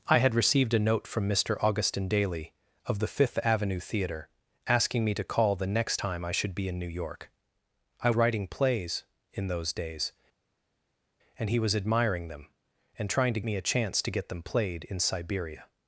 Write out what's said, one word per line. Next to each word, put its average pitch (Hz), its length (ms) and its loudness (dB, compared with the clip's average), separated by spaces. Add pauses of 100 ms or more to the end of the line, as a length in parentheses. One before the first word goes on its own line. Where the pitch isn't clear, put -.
I 151 100 6
had 120 180 4
received 117 380 4
a 113 60 4
note 110 280 2
from 101 200 0
Mister - 360 0
Augustin 104 440 0
Daly 92 460 0 (320)
of 101 140 -2
the 104 80 2
Fifth - 360 2
Avenue 101 360 2
Theatre, 87 500 -4 (380)
asking 120 380 2
me 107 80 2
to 101 100 -2
call 104 320 2
the 92 120 -2
next 110 300 0
time 87 260 -2
I 87 80 -2
should 95 220 -2
be 95 140 -2
in 90 120 -2
New 87 80 -4
York. 82 420 -6 (720)
I 123 120 4
writing 113 320 2
plays, 117 580 -2 (280)
in 98 140 -2
those 85 260 -2
days, 80 400 -6 (1300)
and 110 100 -2
he 117 120 2
was 107 160 2
admiring 104 520 0
them 73 200 -12 (500)
and 104 100 -2
trying 127 260 2
to 104 100 -2
me 107 100 -2
a 95 60 -2
chance 113 400 0
to - 100 -4
get 95 180 -4
them 87 140 -6
played 92 420 -2
in 92 140 -6
Siberia. 85 680 -4 (180)